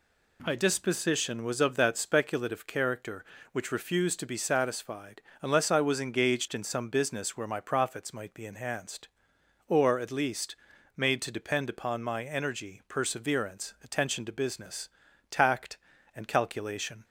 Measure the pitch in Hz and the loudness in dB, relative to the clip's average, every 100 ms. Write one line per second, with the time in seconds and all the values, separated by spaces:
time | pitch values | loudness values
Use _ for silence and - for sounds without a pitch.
0 | _ _ _ _ - 127 190 - 196 175 | _ _ _ _ -4 2 2 2 0 0
1 | 170 147 - 117 117 123 143 131 120 - | 2 0 0 -2 -2 2 2 6 4 4
2 | - 151 143 127 120 113 - 143 131 123 | 2 2 4 -2 -2 -6 -4 0 0 0
3 | - 98 - - - 131 - 123 - 180 | -6 -10 -14 -20 -6 -4 -2 -4 0 2
4 | 180 - 127 120 - 135 127 120 - 104 | 2 -2 -4 -4 2 2 2 -4 -10 -12
5 | 101 104 - - 135 151 151 160 143 135 | -12 -18 -20 -8 2 2 6 4 4 2
6 | 135 123 123 120 - 120 107 127 117 135 | 0 2 4 4 0 -6 -4 -4 0 0
7 | 139 113 98 - 110 107 - 135 127 104 | 0 -2 -6 -6 -6 -6 0 0 0 -2
8 | - 113 107 - 110 101 123 113 92 - | -12 -12 -14 -12 -12 -8 -6 -6 -8 -16
9 | - _ _ _ _ _ _ 160 135 123 | -16 _ _ _ _ _ _ 6 6 4
10 | 117 135 143 107 - - - - _ - | 0 -2 -2 -2 -8 -10 -20 -20 _ 0
11 | 135 131 131 113 - 147 131 - 123 117 | 2 2 -2 -8 -2 -2 -2 -4 -4 -4
12 | 117 113 127 147 143 120 101 95 _ 139 | -2 -4 -4 -4 -4 -6 -10 -16 _ -2
13 | 127 120 127 143 101 95 - - - - | -2 -2 0 0 0 -6 -12 -12 -4 -2
14 | 139 - 113 110 131 - 98 - - _ | 0 -2 -6 -2 -4 -4 -10 -12 -12 _
15 | _ _ _ - 131 127 - - _ _ | _ _ _ 4 6 4 -4 -18 _ _
16 | _ - 107 127 113 117 104 104 - 110 | _ -14 0 2 2 -4 -6 -6 -6 -8
17 | - | -20